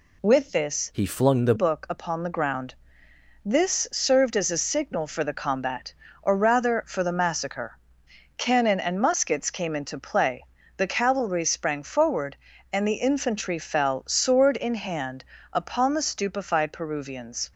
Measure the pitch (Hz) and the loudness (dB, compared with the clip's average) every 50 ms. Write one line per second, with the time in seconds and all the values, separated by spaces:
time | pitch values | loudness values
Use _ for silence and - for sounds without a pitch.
0 | _ _ _ _ - 202 240 294 277 - - 165 151 147 - - - - _ - | _ _ _ _ 4 6 6 6 4 0 -2 -2 -2 -2 -4 -6 -8 -6 _ -2
1 | 101 92 - - 127 139 139 123 120 123 113 107 185 160 156 - - - 170 - | -2 -2 0 4 4 4 6 6 4 4 4 4 4 2 2 -2 -4 -8 -8 -8
2 | - 175 165 165 170 180 175 170 151 139 135 131 127 127 - - - - - - | -4 -6 -4 -4 -4 -4 -2 -2 -2 -2 -2 -4 -8 -10 -14 -18 -20 -20 -20 -20
3 | - - - - _ - - - _ 202 226 302 359 381 - - - - - - | -20 -20 -20 -20 _ -20 -20 -10 _ 2 2 2 2 2 0 -4 -4 -4 -4 -4
4 | - - 262 262 269 240 - 214 175 - 175 160 - - - 294 302 - - 175 | 2 4 4 4 4 4 2 0 0 0 -2 -2 -2 0 -2 -2 -2 -2 -4 -4
5 | 156 147 - 165 151 151 143 - - 143 135 131 127 127 131 123 - - - _ | -4 -4 -4 -2 -2 -2 -4 -4 -2 -2 -2 -2 -2 -4 -6 -6 -10 -14 -20 _
6 | - - - - - - 196 196 208 220 240 247 226 240 233 220 - - - 190 | -20 -20 -20 -4 0 0 2 4 4 4 4 4 2 0 -2 -2 -4 -6 -4 -2
7 | 180 175 175 175 180 170 156 - - 135 - 135 120 110 - _ _ _ _ _ | -2 -2 0 0 0 0 0 -4 -8 -8 -6 -8 -8 -10 -10 _ _ _ _ _
8 | _ _ - - - _ _ - - 240 254 247 233 220 196 185 - 175 180 185 | _ _ -20 -20 -20 _ _ -6 0 2 4 4 4 4 2 2 0 -2 0 2
9 | 226 302 349 - - - 156 143 - - - - 175 160 156 147 143 - - 139 | 2 2 2 0 0 0 -2 -2 -2 -6 -6 -4 -4 -4 -4 -4 -6 -8 -10 -12
10 | - - - 202 165 135 123 - - _ _ _ _ _ _ - 190 185 - - | -10 -2 0 2 2 2 -2 -6 -16 _ _ _ _ _ _ -4 -2 -2 0 0
11 | 233 254 262 269 247 202 180 170 165 - - - - 160 147 143 147 - - 294 | 2 2 2 2 0 0 -2 0 0 -2 -2 -2 -2 -2 -2 -2 -6 -2 2 2
12 | 320 330 247 160 143 139 139 _ _ - - - _ _ - 196 202 208 220 - | 2 4 2 -2 -4 -4 -10 _ _ -20 -20 -20 _ _ -2 0 0 0 0 0
13 | - 262 285 269 - 247 220 208 - - 175 160 - - - 151 143 139 135 131 | 2 0 0 2 0 -2 -2 -2 -4 -4 -4 -4 -4 -2 0 2 2 2 0 -2
14 | - - - - - 262 254 254 269 277 262 220 226 240 240 208 190 196 175 151 | -4 -4 -2 0 2 4 6 6 6 6 4 0 -2 -4 -4 -4 -4 -6 -4 -4
15 | 131 131 131 131 - _ - - - - - 175 - - - 247 254 269 294 311 | -4 -6 -8 -12 -16 _ -20 -20 -20 -6 -6 -6 -6 -4 -2 0 0 2 2 0
16 | 294 - - - 202 196 - 202 185 - 175 160 156 151 - - 170 151 151 147 | -2 -4 -4 -4 -4 -4 -4 -6 -4 0 0 0 0 0 -4 -8 -6 -6 -4 -6
17 | 135 139 131 127 120 117 120 - - - _ | -6 -8 -10 -10 -12 -10 -8 -8 -10 -8 _